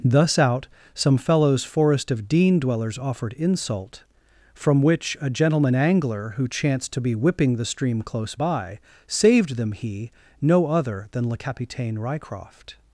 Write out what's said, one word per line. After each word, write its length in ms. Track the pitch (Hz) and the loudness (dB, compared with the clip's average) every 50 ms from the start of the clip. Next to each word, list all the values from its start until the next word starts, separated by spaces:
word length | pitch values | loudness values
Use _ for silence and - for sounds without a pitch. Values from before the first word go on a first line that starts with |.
| - | 4
Thus 360 | 127 135 139 170 160 - - | 4 4 4 4 4 4 2
out, 280 | 147 127 120 131 - - - _ - - _ | 2 2 2 -2 -6 -12 -20 _ -20 -20 _
some 240 | - - 147 135 | -2 2 2 2
fellows 460 | 123 - - 165 160 151 143 135 123 - | 2 2 2 2 4 4 4 2 0 -2
Forest 480 | - - 156 156 151 147 131 - - | -4 0 2 2 2 2 0 0 -4
of 160 | 131 113 104 | -6 -6 -2
Dean 320 | 104 151 170 185 185 185 170 | 0 2 4 4 4 4 2
dwellers 380 | 135 127 120 113 113 110 107 | 2 0 -2 -2 -4 -6 -6
offered 360 | 123 131 139 123 - 123 107 113 | -6 -6 -6 -6 -6 -8 -8 -6
insult; 720 | - 160 180 190 165 - - 110 98 95 95 - - _ _ _ _ _ _ _ _ _ _ _ | -4 -2 -2 -2 -2 -4 -6 -6 -6 -8 -12 -18 -20 _ _ _ _ _ _ _ _ _ _ _
from 280 | - - 151 143 139 | -2 2 4 4 6
which 340 | 139 156 165 156 - - - - | 6 4 2 2 -2 -10 -8 -6
a 80 | 147 135 | -6 -6
gentleman 460 | 123 - 156 156 151 151 147 127 127 | 0 2 2 2 4 2 2 2 2
angler, 580 | 127 143 165 190 185 147 123 110 101 104 110 104 | 2 2 2 2 2 0 0 -4 -6 -8 -8 -4
who 100 | - 131 | -4 -4
chanced 460 | 120 - - - 147 135 127 - - | -4 -4 -2 -2 0 -2 -2 -4 -6
to 80 | - 127 | -6 -4
be 140 | 120 127 117 | -2 -2 -2
whipping 420 | 107 120 170 180 - 151 131 123 | 2 0 0 2 2 2 2 2
the 80 | 113 117 | 0 -4
stream 380 | - - - 143 127 117 113 | -6 -4 -2 -2 -2 0 -2
close 320 | 107 - - 117 110 101 | -4 -4 -6 -6 -6 -6
by, 480 | - - 147 175 165 123 95 87 101 - _ _ - _ _ | -6 -4 -4 -2 -2 -4 -6 -8 -14 -16 _ _ -20 _ _
saved 480 | _ - - - 220 247 240 202 135 127 | _ -2 4 4 6 6 6 2 2 -2
them 160 | 117 113 107 | -4 -4 -4
he 400 | 107 - - 113 98 101 113 117 _ _ _ _ _ _ | -4 -6 -8 -8 -8 -8 -10 -12 _ _ _ _ _ _
no 280 | 139 151 175 180 170 | 2 4 4 4 4
other 400 | 147 156 170 143 123 101 98 107 107 | 2 0 -2 -2 -2 -6 -8 -10 -8
than 180 | - 123 120 117 | -4 -4 -2 -2
le 80 | 117 | -4
Capitaine 600 | - - 139 123 - 123 - - - 123 113 110 | -4 -6 -10 -8 -8 -10 -10 -8 -8 -6 -6 -6
Ryecroft. 800 | 107 110 123 147 151 - - 113 95 92 - _ _ - - - _ _ _ | -6 -6 -6 -6 -8 -8 -12 -12 -12 -14 -18 _ _ -20 -20 -20 _ _ _